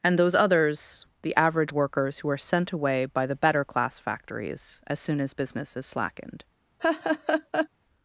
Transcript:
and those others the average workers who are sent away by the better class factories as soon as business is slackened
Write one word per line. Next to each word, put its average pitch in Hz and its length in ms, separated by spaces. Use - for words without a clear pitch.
and 180 140
those 175 180
others 160 680
the 160 120
average 160 360
workers 143 500
who 147 100
are 139 80
sent 180 340
away 135 320
by 131 220
the 139 100
better 151 300
class - 340
factories - 840
as 147 140
soon 151 200
as 139 140
business - 460
is 131 80
slackened - 580